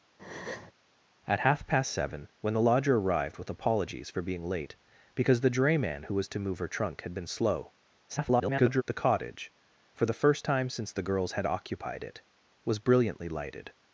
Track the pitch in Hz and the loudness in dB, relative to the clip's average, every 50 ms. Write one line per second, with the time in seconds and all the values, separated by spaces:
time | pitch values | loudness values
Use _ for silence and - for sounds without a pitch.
0 | _ _ _ _ - - - - - - - - - - _ _ _ _ _ _ | _ _ _ _ -16 -14 -12 -12 -10 -10 -10 -10 -12 -18 _ _ _ _ _ _
1 | _ _ _ _ _ - 101 - - 131 147 - - - 160 131 - - - - | _ _ _ _ _ -2 0 2 4 2 2 2 0 0 0 0 2 0 -2 -4
2 | 71 71 76 73 73 - _ _ - 107 110 113 113 117 120 135 139 143 127 110 | -4 -4 -4 -10 -12 -14 _ _ -2 0 2 4 4 4 4 4 4 4 2 4
3 | 95 95 87 78 71 73 - - - - 87 - - 117 113 107 90 80 - 62 | 4 2 0 0 0 -4 -6 -10 -10 -10 -10 -2 0 0 2 2 0 -2 -6 -10
4 | 62 - - 95 87 90 90 87 85 87 95 85 73 - - _ _ _ _ - | -12 -6 -6 -6 -4 -4 -6 -4 -4 -4 -4 -4 -4 -8 -12 _ _ _ _ -20
5 | - _ _ - 123 - 127 120 131 127 123 127 131 147 165 156 123 85 73 71 | -20 _ _ 0 4 4 4 4 4 2 4 4 2 2 2 2 0 -2 -4 -6
6 | 76 - 98 98 95 - - 107 98 98 92 - 90 82 - - 110 92 73 - | -6 -2 0 0 0 -2 -4 -4 -4 -4 -2 -4 -4 -6 -2 -4 -4 -4 -4 -8
7 | - - 87 95 87 85 - - 117 107 90 73 64 - _ _ _ _ _ _ | -10 -8 -8 -8 -8 -8 -4 0 0 0 0 0 -4 -10 _ _ _ _ _ _
8 | _ _ - - 151 - 123 120 131 139 139 135 127 123 131 131 - - - - | _ _ -6 -6 0 2 2 2 2 0 2 4 4 4 4 0 -2 -2 -4 0
9 | - 131 113 90 62 60 - - - - _ _ _ _ _ _ _ _ _ - | 2 2 2 2 0 -8 -10 -12 -16 -16 _ _ _ _ _ _ _ _ _ -2
10 | 120 110 113 - - 147 143 - - - 139 131 131 131 - - 110 - - 101 | 0 0 0 4 4 4 4 4 0 -2 0 0 -2 -2 -4 -6 -8 -4 -4 -4
11 | 90 92 98 95 92 90 - - 92 78 85 92 _ - 104 - - 65 64 - | -2 0 0 0 0 0 -2 -2 0 0 -2 -2 _ -8 -8 -6 -6 -8 -8 -8
12 | - - - - _ _ _ _ _ _ _ _ _ 117 110 104 _ 120 123 127 | -10 -12 -12 -16 _ _ _ _ _ _ _ _ _ -2 -2 0 _ 6 6 6
13 | 120 104 80 - 85 82 80 76 73 67 - 64 - - - _ _ _ | 6 2 -2 -6 -8 -6 -4 -6 -6 -8 -10 -12 -14 -16 -18 _ _ _